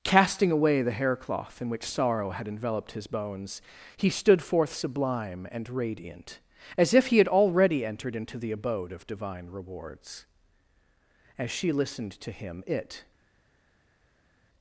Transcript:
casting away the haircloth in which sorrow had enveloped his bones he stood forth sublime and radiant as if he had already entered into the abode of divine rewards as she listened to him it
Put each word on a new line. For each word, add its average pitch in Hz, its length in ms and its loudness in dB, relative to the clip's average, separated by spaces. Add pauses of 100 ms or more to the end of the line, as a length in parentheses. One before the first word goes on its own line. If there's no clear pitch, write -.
casting 190 480 4
away 151 300 4
the 120 140 0
haircloth 127 680 -4
in 123 80 -4
which 113 160 -6
sorrow 113 460 -2
had 101 160 -8
enveloped 107 460 -6
his 104 120 -8
bones 101 560 -8 (360)
he 196 120 2
stood 185 320 6
forth 165 340 0
sublime 120 800 -4
and 113 180 -8
radiant 117 720 -8 (380)
as 175 160 4
if 262 140 8
he 233 100 6
had 196 100 8
already 180 560 4
entered 110 320 -6
into 113 220 -6
the 113 140 -4
abode 101 420 -4
of - 140 -14
divine 98 400 -8
rewards 90 800 -12 (1120)
as 120 100 -4
she 175 220 -2
listened 135 400 -2 (100)
to 117 100 -10
him 92 360 -10
it - 380 -6 (1600)